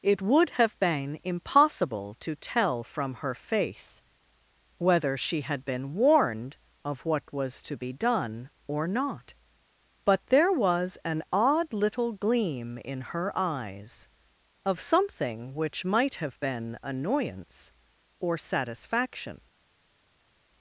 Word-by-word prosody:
It 200 Hz, -1 st, +3 dB
would 290 Hz, -, +5 dB
have 230 Hz, -3 st, +3 dB
been 150 Hz, -5 st, 0 dB
impossible 175 Hz, -, +3 dB
to 160 Hz, -, -4 dB
tell 170 Hz, -, +1 dB
from 135 Hz, +1 st, -5 dB
her -, -, -4 dB
face -, -, -3 dB, 0.8 s
whether 170 Hz, -6 st, +3 dB
she 150 Hz, +5 st, +1 dB
had 140 Hz, -2 st, -4 dB
been 135 Hz, +1 st, -4 dB
warned 195 Hz, -, +4 dB, 0.3 s
of 145 Hz, -1 st, -5 dB
what 155 Hz, -3 st, -1 dB
was 135 Hz, -2 st, -3 dB
to 145 Hz, -, -5 dB
be 125 Hz, -1 st, -6 dB
done 130 Hz, -, -1 dB, 0.2 s
or 150 Hz, +2 st, -2 dB
not, 260 Hz, +10 st, -3 dB, 0.7 s
but 195 Hz, -1 st, +4 dB
there 315 Hz, +9 st, +6 dB
was 180 Hz, -, +1 dB
an 160 Hz, -1 st, -2 dB
odd 280 Hz, -, +3 dB
little 220 Hz, +3 st, 0 dB
gleam 190 Hz, -, -1 dB
in 130 Hz, +2 st, -7 dB
her 170 Hz, +9 st, -3 dB
eyes, 120 Hz, -, -4 dB, 0.6 s
of 190 Hz, -3 st, +1 dB
something 135 Hz, -, 0 dB
which 155 Hz, +2 st, -2 dB
might 225 Hz, +9 st, +2 dB
have 150 Hz, -6 st, -6 dB
been 120 Hz, -4 st, -4 dB
annoyance 145 Hz, -, -3 dB, 0.5 s
or 170 Hz, -2 st, 0 dB
satisfaction. 145 Hz, -, -2 dB
165 Hz, 120 wpm, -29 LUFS, 135-215 Hz, 0.8 s, there